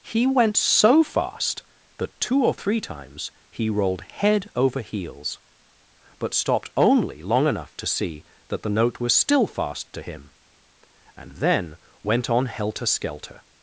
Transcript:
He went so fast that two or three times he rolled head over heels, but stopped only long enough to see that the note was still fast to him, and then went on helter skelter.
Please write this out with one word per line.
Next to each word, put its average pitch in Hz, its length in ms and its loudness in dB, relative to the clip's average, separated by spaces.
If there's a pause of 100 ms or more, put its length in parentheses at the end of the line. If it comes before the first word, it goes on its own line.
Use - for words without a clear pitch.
He 233 240 0
went 247 320 4
so 269 460 4
fast - 600 -2 (340)
that - 220 -6
two 269 240 2
or 185 100 4
three 220 280 -2
times 71 500 -10 (180)
he 110 200 -2
rolled 98 420 0
head 208 440 0
over 131 260 2
heels, 78 580 -8 (800)
but - 140 -4
stopped - 420 -2
only 143 460 2
long 117 260 2
enough 98 300 -4
to - 80 -12
see 80 400 -4 (220)
that - 160 -4
the 107 60 -2
note 113 300 2
was 120 140 0
still 269 340 4
fast - 460 -6
to 82 80 -10
him, 73 320 -10 (880)
and 69 160 -16
then 92 440 0 (260)
went 120 280 0
on 123 160 2
helter 107 400 -4
skelter. - 560 -6 (200)